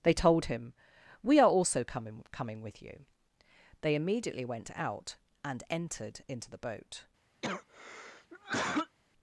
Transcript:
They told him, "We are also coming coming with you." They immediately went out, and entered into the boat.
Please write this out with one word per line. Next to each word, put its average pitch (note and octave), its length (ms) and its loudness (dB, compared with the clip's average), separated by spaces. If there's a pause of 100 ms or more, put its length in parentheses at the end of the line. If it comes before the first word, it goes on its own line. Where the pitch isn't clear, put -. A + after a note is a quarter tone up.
They E3+ 100 6
told E3 320 6
him, A#2+ 280 -6 (480)
"We C#4+ 180 6
are A#3 100 10
also F3 340 4
coming A2+ 480 -8
coming A2 320 -6
with G#2 180 -12
you." - 240 -16 (760)
They D3+ 120 2
immediately E3 520 0
went A#2 300 -8
out, - 420 -6 (280)
and C3+ 240 -6
entered D#3+ 600 -6
into A#2+ 200 -10
the - 80 -14
boat. - 500 -10 (2250)